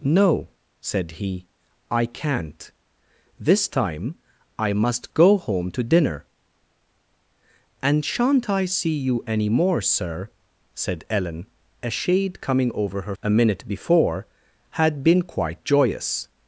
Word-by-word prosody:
"No," 175 Hz, +4 st, +3 dB, 0.3 s
said 90 Hz, -4 st, -3 dB
he, 90 Hz, +2 st, -6 dB, 0.5 s
"I 120 Hz, 0 st, +1 dB
can't 120 Hz, -, -5 dB, 0.7 s
this 195 Hz, +6 st, +4 dB
time 110 Hz, -, -3 dB, 0.4 s
I 110 Hz, -2 st, 0 dB
must 120 Hz, +4 st, -1 dB
go 190 Hz, +6 st, +7 dB
home 90 Hz, -, -3 dB
to 125 Hz, -, -2 dB
dinner." 120 Hz, -, +2 dB, 1.6 s
"And 145 Hz, +2 st, +2 dB
shan't 250 Hz, -1 st, +2 dB
I 195 Hz, -1 st, +1 dB
see 175 Hz, -4 st, 0 dB
you 130 Hz, -4 st, -1 dB
any 110 Hz, -1 st, 0 dB
more, 170 Hz, -, +2 dB
Sir?" 85 Hz, -4 st, 0 dB, 0.4 s
said 85 Hz, -3 st, -4 dB
Ellen, 90 Hz, -3 st, -3 dB, 0.4 s
a 120 Hz, -, -3 dB
shade 185 Hz, -, 0 dB
coming 130 Hz, -2 st, +1 dB
over 100 Hz, -1 st, -3 dB
her 100 Hz, +1 st, -6 dB
a 105 Hz, -, -2 dB
minute 110 Hz, -2 st, +3 dB
before 160 Hz, -, +1 dB, 0.4 s
had 155 Hz, -4 st, +1 dB
been 175 Hz, +2 st, +6 dB
quite 85 Hz, -, -5 dB
joyous. 145 Hz, 0 st, +1 dB
120 Hz, 130 wpm, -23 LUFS, 100-165 Hz, 1.6 s, go